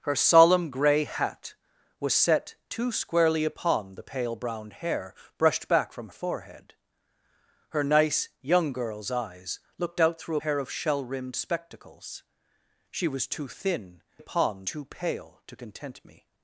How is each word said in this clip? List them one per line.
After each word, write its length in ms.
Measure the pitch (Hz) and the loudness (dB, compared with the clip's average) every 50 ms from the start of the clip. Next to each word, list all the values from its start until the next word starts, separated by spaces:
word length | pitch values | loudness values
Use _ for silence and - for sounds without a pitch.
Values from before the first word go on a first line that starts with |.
Her 140 | - 147 143 | -2 -2 0
solemn 560 | - - - 175 165 165 170 180 180 175 151 | 2 2 8 10 10 10 10 8 2 2 -2
gray 320 | 123 131 143 151 147 156 147 | -2 2 4 4 4 4 2
hat 500 | 123 - - 143 113 - _ - - - _ _ _ _ _ _ _ _ _ | -2 -2 -2 -2 -2 -2 _ -18 -20 -20 _ _ _ _ _ _ _ _ _
was 160 | 139 135 - | -2 0 2
set 400 | - - - 160 147 - - - _ _ _ | 2 4 2 2 2 0 -6 -20 _ _ _
too 220 | - - 240 247 | -6 -4 -4 -2
squarely 540 | 214 - - - - 170 165 160 160 160 156 | -2 -4 -6 0 2 4 4 4 4 2 0
upon 480 | 151 - - - 175 151 113 98 95 95 | -2 -4 -2 0 2 2 2 0 -6 -12
the 100 | 95 - | -14 -12
pale 320 | - - 135 123 120 117 | -8 -4 -4 -2 -2 -4
brown 360 | 107 123 117 113 110 107 107 | -4 -4 -6 -6 -6 -8 -12
hair, 420 | - - - 170 151 104 95 95 - - - - _ | -12 -8 -4 -2 -2 -2 -4 -8 -14 -20 -20 -20 _
brushed 300 | _ 160 160 - - - | _ 4 4 4 2 0
back 260 | _ 175 151 117 - - | _ 2 2 2 0 -8
from 160 | - 113 98 | -12 -12 -12
forehead. 640 | - - 180 180 160 110 90 - 87 - 60 - - _ _ _ _ _ _ _ _ _ _ _ _ _ _ _ _ _ _ _ | -10 -8 -6 -4 -4 -6 -8 -12 -18 -18 _ -20 -20 _ _ _ _ _ _ _ _ _ _ _ _ _ _ _ _ _ _ _
Her 160 | - 151 143 | -2 -2 2
nice, 420 | 139 151 151 156 151 - - - - _ _ | 4 4 4 4 4 0 -4 -6 -6 _ _
young 320 | - 131 170 180 170 147 123 | -2 2 2 2 2 0 -2
girl's 380 | 127 120 113 104 107 104 - | -4 -4 -6 -6 -8 -6 -4
eyes 500 | 127 123 117 95 90 90 92 - - - _ _ _ - | -4 -4 -4 -4 -10 -14 -12 -12 -12 -12 _ _ _ -6
looked 220 | 175 170 - - | -6 -6 2 2
out 180 | 165 165 170 - | 2 2 2 -4
through 180 | - - 160 151 | -8 -4 -4 -2
pair 180 | - 156 147 143 | -2 -2 -2 -2
of 120 | 135 - | -4 -6
shell 340 | - - - 156 147 143 131 | -8 -4 -2 -2 -2 -2 -2
rimmed 320 | 120 131 131 127 127 123 | -4 -6 -6 -6 -6 -8
spectacles. 840 | - - _ 175 160 - _ - - - 80 78 - - - - - _ _ _ _ _ _ _ _ _ _ _ _ _ _ | -8 -4 _ -4 -6 -4 _ -20 -20 -18 -20 -20 -18 -16 -16 -16 -16 _ _ _ _ _ _ _ _ _ _ _ _ _ _
She 160 | - - 185 | -6 -2 -2
was 200 | 156 131 135 - | -2 -2 -2 -4
too 200 | - - - 147 | -4 -6 -8 -8
thin 560 | 123 - - - 190 180 131 98 90 90 90 _ _ _ | -10 -10 -6 -4 -2 -2 -2 -6 -12 -18 -20 _ _ _
upon 480 | - - - - 175 156 117 98 95 95 | -20 -20 -4 0 0 0 0 0 -6 -10
too 200 | - - 151 139 | -8 -8 -8 -10
pale 560 | _ - - 180 170 135 101 82 82 - _ _ | _ -10 -6 -4 -4 -4 -4 -8 -14 -20 _ _
to 80 | - 123 | -20 -16
content 500 | - 123 107 - - - 135 - - _ | -14 -14 -14 -12 -12 -12 -12 -12 -14 _
me. 220 | 101 85 - _ _ _ _ | -20 -20 -20 _ _ _ _